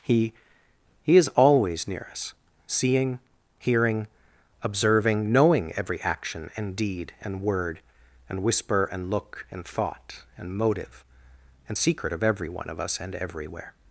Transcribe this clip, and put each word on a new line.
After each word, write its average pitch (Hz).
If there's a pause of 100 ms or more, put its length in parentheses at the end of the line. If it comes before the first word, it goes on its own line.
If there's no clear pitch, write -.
He 113 (680)
he 170
is 170
always 123
near 92
us, - (320)
seeing, 131 (380)
hearing, 117 (540)
observing, 107
knowing 131
every 90
action, 85
and 98
deed, 92 (100)
and 98
word, 92 (480)
and 95
whisper, 104
and 92
look, -
and 92
thought, - (140)
and 90
motive, 104 (600)
and 110
secret 87
of 82
every 95
one 85
of 82
us, -
and 92
everywhere. 85 (140)